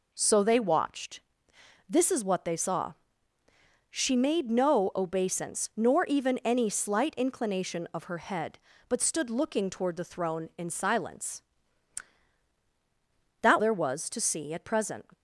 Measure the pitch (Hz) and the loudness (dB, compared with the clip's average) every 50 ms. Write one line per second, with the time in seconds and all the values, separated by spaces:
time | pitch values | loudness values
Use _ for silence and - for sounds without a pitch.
0 | _ _ _ - - - 226 208 202 208 233 254 220 175 160 147 - - - - | _ _ _ 0 2 4 4 6 6 6 4 4 4 2 2 2 0 -2 -6 -14
1 | - - - - _ _ _ _ _ _ _ - - - - _ _ - 190 311 | -14 -14 -14 -18 _ _ _ _ _ _ _ -20 -20 -20 -20 _ _ 0 2 4
2 | 349 - 381 277 202 185 185 165 _ 175 165 160 - 190 185 160 - - 165 _ | 4 4 2 -2 0 0 -2 0 _ -4 -2 -2 -2 -2 0 -2 -2 -4 -8 _
3 | _ _ _ _ _ _ _ _ _ _ _ _ _ _ _ _ _ _ - - | _ _ _ _ _ _ _ _ _ _ _ _ _ _ _ _ _ _ -6 -4
4 | - - 262 240 254 285 311 339 285 220 226 240 262 294 302 226 190 196 - - | 0 2 2 2 2 2 2 0 0 2 2 4 4 6 4 4 2 0 0 -2
5 | 190 170 196 190 185 185 - - 151 - - - - - _ 214 220 240 269 339 | -4 -2 0 0 0 0 -2 -4 -6 -6 -6 -8 -8 -6 _ 2 4 4 4 4
6 | 370 - 285 285 247 262 254 247 - 226 247 254 233 208 - - - 208 202 208 | 2 2 0 0 2 0 -2 0 0 0 0 2 0 0 0 -2 -2 0 0 0
7 | 269 311 - - 254 262 - - 240 214 190 185 185 - - 170 170 - - 165 | 0 0 -2 -2 -4 -4 -2 -4 -4 -2 -2 -2 -4 -4 -6 -6 -8 -6 -8 -10
8 | - - 175 165 - - 196 170 151 123 - _ _ _ - _ _ _ 254 240 | -8 -8 -10 -10 -6 -6 -4 -4 -4 -6 -10 _ _ _ -20 _ _ _ -2 0
9 | - - - 330 311 233 226 240 320 - - 247 196 190 - - 190 180 170 170 | 0 0 0 -2 -2 -2 0 -2 -2 0 0 -2 -2 -2 -2 -2 -2 -2 -2 -4
10 | 170 - - - 175 165 160 160 160 - _ - 175 170 - - - 190 226 220 | -8 -10 -4 -4 -2 -2 -2 -4 -6 -10 _ -10 -8 -6 -6 -2 0 0 0 0
11 | 151 92 71 - - - - - _ _ _ _ _ _ _ _ _ _ _ - | -2 -4 -10 -10 -10 -10 -10 -12 _ _ _ _ _ _ _ _ _ _ _ -16
12 | - _ _ _ _ _ _ _ _ _ _ _ _ _ _ _ _ _ _ _ | -16 _ _ _ _ _ _ _ _ _ _ _ _ _ _ _ _ _ _ _
13 | _ _ _ _ _ _ _ _ - 226 - - 208 220 226 175 160 131 131 170 | _ _ _ _ _ _ _ _ 4 6 6 6 4 0 2 0 0 -2 -2 -4
14 | - - - 233 - - - 165 147 147 156 240 _ - 226 220 214 - 139 - | -6 -8 -6 -2 -2 -2 -2 -4 -6 -6 -8 -8 _ -2 -2 -2 0 -2 -8 -12
15 | - _ - _ | -12 _ -20 _